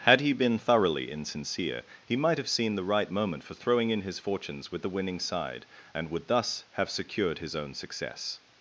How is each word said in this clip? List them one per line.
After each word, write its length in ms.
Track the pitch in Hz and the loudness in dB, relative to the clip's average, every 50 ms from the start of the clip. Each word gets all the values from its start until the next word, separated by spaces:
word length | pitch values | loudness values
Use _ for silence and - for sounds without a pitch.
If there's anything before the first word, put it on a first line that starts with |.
| - | 10
Had 160 | 120 127 131 | 8 8 8
he 140 | 143 147 135 | 6 0 2
been 240 | 127 131 120 117 | 4 4 4 4
thoroughly 560 | 107 - - 120 113 98 87 76 69 64 62 | 2 4 4 6 6 6 4 2 0 -2 -4
insincere 720 | 73 76 73 - - 76 71 - - - 90 73 62 60 - - - - - | -6 -8 -8 -6 -8 -8 -8 -6 -4 -2 -2 -2 -2 -4 -8 -12 -20 -20 -4
he 80 | - 117 | -4 -2
might 240 | 131 151 165 165 143 | 2 2 2 2 0
have 100 | 123 - | -2 -2
seen 280 | - - 117 110 104 | -2 0 0 0 0
the 80 | 98 92 | 0 0
right 260 | 95 104 104 98 - | 2 2 2 2 0
moment 340 | 92 101 107 98 80 67 - | 0 0 0 0 -2 -4 -8
for 120 | - - | -12 -14
throwing 340 | - - 123 123 120 117 113 | -4 2 2 4 4 4 2
in 140 | 113 104 92 | 0 0 -2
his 160 | 98 85 - | -4 -8 -4
fortunes 520 | - 101 98 92 - - 73 69 67 - | -2 -2 -2 -2 -4 -8 -10 -10 -8 -8
with 120 | 90 82 - | -8 -4 -4
the 60 | 98 | -2
winning 300 | 90 98 95 95 90 85 | -2 -2 -2 -2 -4 -4
side, 460 | - - 92 87 78 65 62 60 - - - - - - - | -4 -4 -2 -4 -4 -4 -8 -10 -14 -18 -20 -20 -20 -8 -6
and 180 | 78 82 78 | -6 -4 -2
would 160 | 80 82 71 | -4 -4 0
thus 380 | - 120 123 113 - - - - _ - | 2 2 2 2 0 -6 -8 -10 _ -2
have 180 | - 98 - | -2 -2 -2
secured 480 | - - 95 - - - 101 85 76 - | -2 -8 -8 -4 -2 0 0 0 0 -2
his 160 | 82 76 73 | -6 -6 -4
own 180 | 78 73 69 67 | -6 -6 -6 -8
success. 680 | - - - - - 78 60 - - - - - - - _ _ _ | -12 -12 -10 -6 -6 -6 -6 -6 -8 -10 -10 -10 -10 -14 _ _ _